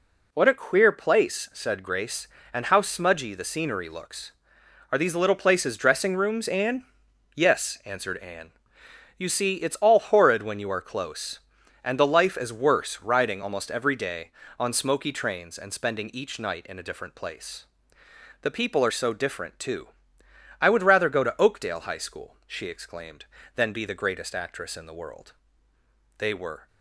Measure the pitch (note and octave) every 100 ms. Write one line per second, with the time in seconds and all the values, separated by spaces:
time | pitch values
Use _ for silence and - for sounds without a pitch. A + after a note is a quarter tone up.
0 | _ _ _ - F3 - - F3+ A3 -
1 | - G#3 E3+ - - - A#2+ G2 F#2 F#2
2 | A2 - - - - B2 - G3 G3 -
3 | F3 F3+ A#2+ F#2+ F2 D#3 D#3+ G2+ E2 D#2+
4 | - - - _ _ _ _ _ _ C3+
5 | F3 E3+ F#3 F#3+ F#3 F#3 C3+ A2+ C3 C3+
6 | G3 F#3 G3+ A3+ A3 F#3+ G#3+ B3+ - _
7 | _ _ _ - E3+ - - - - G2
8 | F#2+ F#2 F2+ E2 D#2+ _ _ _ - -
9 | - _ F3+ - G3 F#3+ D#3+ - G#3 A3
10 | - G#3+ E3 A2+ G#2+ G#2 G2+ F#2 - G#2
11 | E2 D#2 - - _ _ _ _ B2+ C3
12 | C#3+ E3 F3+ - A#2 A2+ C#3+ B2+ - -
13 | G2 B2 A#2 G2 G2+ G2 - A#2 C3+ B2+
14 | F#2+ E2+ E2 _ - - A#2+ A#2 C3 C#3
15 | D3+ - A#2 F#2 E2+ - G2+ - A#2+ A2
16 | G#2 B2+ C#3 - G#2+ E2+ - F#2 F2+ F2+
17 | F2+ - F2 D#2+ - - _ _ _ _
18 | _ - - - C#3 - A#3+ D3+ A#2+ -
19 | B2 A2 C3+ - E2 _ - G2 - _
20 | _ _ _ - - - E3+ A3 F#3 F#3+
21 | E3+ C#3+ A#2+ - G#3 - F#2 E2+ - E2
22 | - - - _ _ - F#2+ D#2+ - E2+
23 | E2 D2+ - - - - A2+ G#2 G#2 F#2+
24 | G2 F#2 - F#2 F2 - E2 - D#2+ D#2+
25 | D#2 G1+ - _ _ _ _ _ _ _
26 | _ _ G#2+ G2+ F2 D2+ _ _